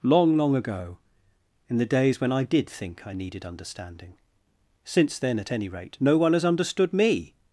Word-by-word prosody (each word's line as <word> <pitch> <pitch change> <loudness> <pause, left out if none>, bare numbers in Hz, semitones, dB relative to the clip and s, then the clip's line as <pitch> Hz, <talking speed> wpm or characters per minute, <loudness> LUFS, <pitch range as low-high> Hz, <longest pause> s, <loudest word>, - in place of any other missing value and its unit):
Long, 165 0 +5
long 145 -3 +2
ago. 95 -8 -6 0.7
In 120 - -2
the 120 - +1
days 130 +1 +2
when 130 -1 -1
I 130 0 0
did 125 - 0
think 90 -4 -12
I 100 - -12
needed 95 0 -10
understanding. 85 0 -14 0.7
Since 160 -5 +1
then, 125 -4 -2
at 100 - -10
any 105 -5 -4
rate, 90 -1 -14
no 145 +3 +4
one 165 0 +4
has 170 0 +1
understood 175 +2 +1
me! 210 +4 +1
125 Hz, 185 wpm, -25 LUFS, 95-160 Hz, 0.7 s, Long